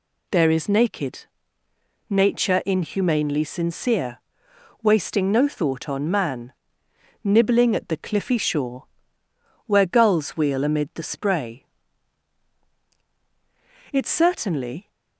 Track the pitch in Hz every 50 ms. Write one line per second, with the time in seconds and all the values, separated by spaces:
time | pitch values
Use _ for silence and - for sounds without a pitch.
0 | _ _ _ _ _ _ - 175 165 160 160 160 - - 202 208 240 - - -
1 | 147 127 - - - _ _ _ _ _ _ _ _ _ _ _ _ _ _ _
2 | _ _ 196 196 190 208 - - - - 185 185 - 196 190 185 170 - - 196
3 | 185 170 156 151 151 147 143 151 156 - - - 170 170 165 - - 254 233 180
4 | 135 123 120 _ _ _ _ _ _ _ _ - - - _ _ - 214 214 214
5 | - - - 202 190 190 202 226 285 285 - - 175 139 131 131 - - 139 139
6 | 143 156 190 202 185 156 131 120 120 123 _ _ _ _ _ _ _ _ _ _
7 | _ _ _ _ _ 202 202 220 226 208 240 233 240 240 214 - - - 165 -
8 | - - 208 202 - - 254 220 - - - 151 131 120 123 131 - _ _ _
9 | _ _ _ _ _ _ _ _ _ _ _ _ _ - 208 202 196 180 - 233
10 | 233 214 190 160 143 - - - 151 143 139 135 139 151 151 151 147 147 _ -
11 | 160 - - _ - 202 190 160 127 113 113 127 _ _ _ _ _ _ _ _
12 | _ _ _ _ _ _ _ _ _ _ _ _ _ _ _ _ _ _ _ _
13 | _ _ _ _ _ _ _ _ _ _ _ _ _ _ _ _ _ - - 269
14 | - - - - 320 359 349 - - 208 165 143 127 120 127 185 - _ _ _
15 | _ _ _